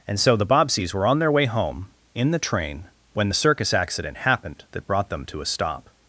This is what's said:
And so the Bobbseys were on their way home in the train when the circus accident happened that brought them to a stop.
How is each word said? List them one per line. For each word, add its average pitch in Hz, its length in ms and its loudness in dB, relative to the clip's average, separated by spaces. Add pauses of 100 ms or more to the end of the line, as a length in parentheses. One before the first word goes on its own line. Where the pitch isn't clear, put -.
And 104 120 -4
so 127 160 6
the 104 100 2
Bobbseys 135 480 2
were 98 140 2
on 139 120 4
their 160 120 2
way 147 140 4
home 95 440 -4 (240)
in 127 180 0
the 165 80 0
train 80 460 -4 (280)
when 104 160 2
the 98 60 0
circus - 400 2
accident 87 440 -4
happened 110 540 -2
that - 160 -10
brought 98 220 0
them 71 160 -6
to 76 160 -10
a 71 40 -8
stop. 76 440 -4 (200)